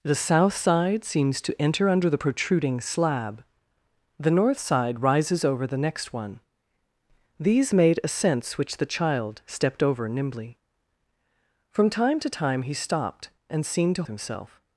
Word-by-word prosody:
The 145 -2 +1
south 180 +6 +4
side 185 +5 +2
seems 140 - 0
to - - -5
enter 160 +7 +2
under 185 -2 +3
the 145 - +1
protruding 145 -1 0
slab, 125 -6 -2 0.7
the 160 +1 +1
north 230 +11 +3
side 120 - -1
rises 155 +6 +2
over 130 -1 0
the 135 - -5
next 155 +1 -3
one; 105 -5 -9 1.0
these 220 - +2
made 165 -3 +6
ascents, 145 - 0
which 145 - -3
the 150 -3 -2
child 125 -11 -2
stepped 145 0 -2
over 125 -6 +1
nimbly. 120 -2 -6 1.1
From 210 0 +3
time 240 +8 +1
to 300 - -2
time 135 - -2
he 140 +3 -6
stopped, 145 - -4 0.2
and 155 -1 -3
seemed 180 +1 +1
to 180 - -3
himself. 105 -5 -10
150 Hz, 150 wpm, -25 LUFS, 130-180 Hz, 1.1 s, made